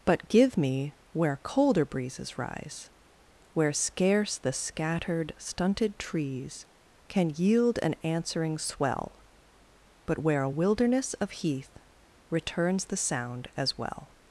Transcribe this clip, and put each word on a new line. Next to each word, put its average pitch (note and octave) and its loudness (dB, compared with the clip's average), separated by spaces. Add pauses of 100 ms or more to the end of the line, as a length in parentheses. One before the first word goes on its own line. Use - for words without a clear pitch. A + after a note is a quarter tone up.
But - 2
give B3 6
me C#3 0 (180)
Where D#3 0
colder C4 4
breezes C3 -6
rise; - -8 (640)
Where D3+ 2
scarce G3+ 0
the C3 -2
scattered, E3 -4
stunted G3 -2
trees C3+ -6 (420)
Can F3 2
yield A3 4
an D#3+ 2
answering D#3+ -2
swell, - -4 (840)
But D#3+ 0
where D3 2
a C3+ 0
wilderness G#3+ 2
of - -4
heath C#3 -4 (580)
Returns F#3+ -2
the G3 -6
sound B2 -4
as C3+ -4
well. - -8 (140)